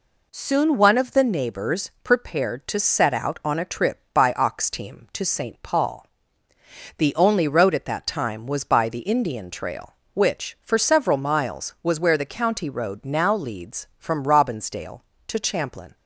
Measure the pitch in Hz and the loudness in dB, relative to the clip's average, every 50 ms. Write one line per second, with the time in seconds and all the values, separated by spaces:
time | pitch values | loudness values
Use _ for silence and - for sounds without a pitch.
0 | _ _ _ _ _ _ - - - - 277 277 302 320 294 202 202 202 214 247 | _ _ _ _ _ _ -16 -14 -4 0 2 2 4 2 4 6 6 6 6 4
1 | 262 247 _ 269 269 240 196 147 127 117 101 98 101 120 156 202 - - _ _ | 0 2 _ 2 2 2 0 0 -2 -4 -4 -4 -4 -2 -2 -4 -6 -12 _ _
2 | _ - 247 240 _ - - 151 127 107 117 139 _ - - 202 - - - - | _ 0 0 0 _ -8 -4 -4 -2 -2 -4 -8 _ -6 -6 -4 -2 -2 2 2
3 | 180 147 131 113 113 127 160 - - 151 147 160 180 _ - - 190 135 - _ | 2 2 2 0 -4 -4 -6 -4 -4 -4 -4 -4 -4 _ -4 -2 -2 -2 -2 _
4 | _ _ _ 143 131 127 123 - 135 113 - - - - - - 110 - 131 - | _ _ _ 2 2 2 2 0 0 0 0 -4 -6 -6 -6 -8 -12 -12 -14 -18
5 | - _ - - 196 - - - 135 117 - _ - - - 165 135 - 117 - | -20 _ -8 -6 -6 -4 -4 -6 -6 -8 -10 _ -8 -2 0 0 0 0 -4 -12
6 | _ _ _ _ _ _ _ _ _ _ _ _ _ _ - - - - - - | _ _ _ _ _ _ _ _ _ _ _ _ _ _ -20 -20 -20 -20 -2 0
7 | 156 143 - - 175 208 214 196 160 147 135 160 185 190 165 135 _ 135 117 - | 0 0 4 4 4 4 4 2 0 2 4 4 4 6 4 0 _ -4 -6 -6
8 | _ - - 165 131 117 107 110 113 123 143 143 - _ 135 120 113 113 110 120 | _ -8 -4 -4 -4 -4 -4 -6 -6 -6 -6 -6 0 _ 4 4 4 2 -2 -6
9 | - 190 226 254 233 170 127 113 92 90 - - - 90 76 50 - - _ _ | -4 -2 -2 0 0 -2 -4 -6 -8 -10 -10 -8 -6 -6 -6 -8 -12 -16 _ _
10 | _ _ _ 190 202 156 - - - - - _ _ - 226 226 - - 311 311 | _ _ _ 2 2 2 2 -2 -10 -12 -12 _ _ -2 0 0 2 2 2 2
11 | 254 196 151 135 139 143 151 151 135 113 78 67 - - _ _ - 170 165 156 | 4 2 0 2 2 0 2 2 0 -2 -4 -8 -10 -12 _ _ -2 -2 -2 2
12 | 170 170 160 147 143 _ - - 240 226 226 - 180 143 127 123 117 101 101 104 | 2 2 2 2 0 _ -4 -2 -2 -2 -2 -2 -6 -6 -4 -4 -4 -4 -6 -8
13 | - 135 143 156 170 190 214 208 147 123 104 90 85 101 - - - _ _ _ | -6 -4 0 0 2 2 0 0 -2 -6 -8 -10 -12 -12 -12 -14 -14 _ _ _
14 | - - 160 151 131 139 151 151 143 127 113 110 - - - 98 80 87 - 117 | -6 -4 -4 -4 2 4 6 6 4 4 -2 -8 -8 -8 -8 -8 -10 -10 -14 -18
15 | _ _ _ _ _ - - 220 214 - - 175 147 123 - 98 87 - - _ | _ _ _ _ _ -8 -8 -4 -4 -4 -4 -4 -4 -6 -8 -14 -16 -16 -20 _
16 | _ | _